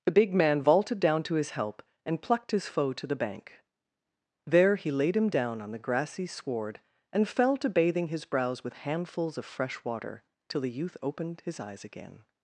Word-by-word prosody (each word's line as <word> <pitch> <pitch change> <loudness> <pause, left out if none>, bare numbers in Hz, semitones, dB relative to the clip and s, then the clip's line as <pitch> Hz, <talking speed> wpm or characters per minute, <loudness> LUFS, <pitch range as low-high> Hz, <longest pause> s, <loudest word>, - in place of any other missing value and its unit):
The - - +4
big 205 +2 +6
man 155 -6 +5
vaulted 195 - +5
down 160 -2 +3
to 165 - -3
his 150 -1 0
help, 105 0 -5 0.2
and 160 0 -2
plucked 235 -1 0
his 205 -3 0
foe 140 -4 0
to 145 - -8
the 145 0 -2
bank. - - -7 0.8
There 180 +6 +7
he 190 -6 -4
laid 145 +7 +1
him 220 0 +4
down 115 - -1
on 105 +1 -10
the 115 - -7
grassy 130 - -2
sward 115 - -6 0.3
and 210 +2 +3
fell 260 +4 +3
to 275 0 -1
bathing 175 -1 +3
his 160 0 -6
brows 125 -2 -1
with 125 -1 -7
handfuls 165 +1 -4
of - - -6
fresh 130 -1 -5
water 115 -3 -7 0.2
till 150 - -3
the 130 -1 -3
youth 165 +8 -6
opened 165 +4 -6
his 170 -2 -7
eyes 100 -1 -10
again. - - -16
155 Hz, 205 wpm, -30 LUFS, 130-180 Hz, 0.8 s, There